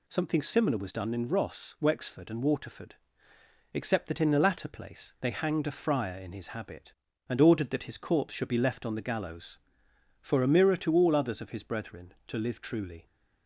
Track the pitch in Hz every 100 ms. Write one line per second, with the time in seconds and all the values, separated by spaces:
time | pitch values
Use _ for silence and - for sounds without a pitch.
0 | _ - 180 160 - 233 214 110 98 113
1 | 104 120 120 190 104 - - - 147 -
2 | - - 87 113 139 143 - - 90 -
3 | _ _ _ - _ _ _ 147 - 190
4 | - - 160 147 185 - - - 92 104
5 | - _ - - 156 156 147 - - 139
6 | 101 92 92 95 - 117 110 80 - _
7 | _ _ _ 123 160 165 135 127 - -
8 | - 160 - - 120 120 127 - 117 110
9 | 117 113 87 82 - - _ _ _ _
10 | _ _ - 139 131 165 190 180 - 165
11 | 175 147 120 107 107 110 - 110 - 87
12 | 90 _ - 117 113 113 - 113 92 85
13 | - _ _ _